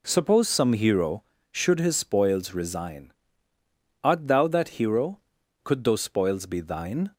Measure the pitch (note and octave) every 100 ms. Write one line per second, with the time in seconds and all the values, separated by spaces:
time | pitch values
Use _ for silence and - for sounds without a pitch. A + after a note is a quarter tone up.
0 | - - D#3+ A3 A3+ - B2+ A2 A2 G2
1 | D#2+ F#2+ _ _ _ - - E3 E3+ D3+
2 | - G2+ G2 F#2+ F2+ F2+ E2+ F2 E2+ D2
3 | C2+ _ _ _ _ _ _ _ _ _
4 | C3 E3+ C#3 C3+ D#3+ E3+ D#3+ - A2+ A2
5 | D3+ G3+ _ _ _ _ - C3+ A#2+ A2
6 | - G#2 F#2+ G2 F#2 F#2 D#2+ D#2+ E2+ C3
7 | G3